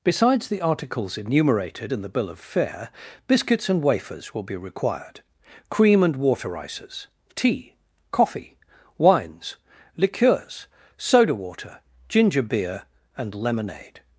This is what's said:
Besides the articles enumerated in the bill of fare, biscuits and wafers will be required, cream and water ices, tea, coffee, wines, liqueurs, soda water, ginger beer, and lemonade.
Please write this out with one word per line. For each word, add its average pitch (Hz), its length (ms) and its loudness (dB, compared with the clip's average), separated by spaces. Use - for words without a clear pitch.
Besides 233 440 2
the 190 160 -4
articles 135 520 -4
enumerated 113 760 0
in 113 100 -4
the 98 80 -10
bill 104 200 -4
of - 100 -14
fare, 117 500 -4
biscuits 247 400 0
and 175 160 0
wafers - 500 -2
will 107 100 -6
be 98 120 -8
required, 90 640 -6
cream 208 360 4
and 160 120 2
water 127 400 -2
ices, - 520 -14
tea, - 380 -2
coffee, - 460 -2
wines, 110 600 2
liqueurs, - 680 0
soda 226 400 4
water, 92 460 -12
ginger 202 340 4
beer, 98 420 -4
and 110 160 -8
lemonade. 110 680 -6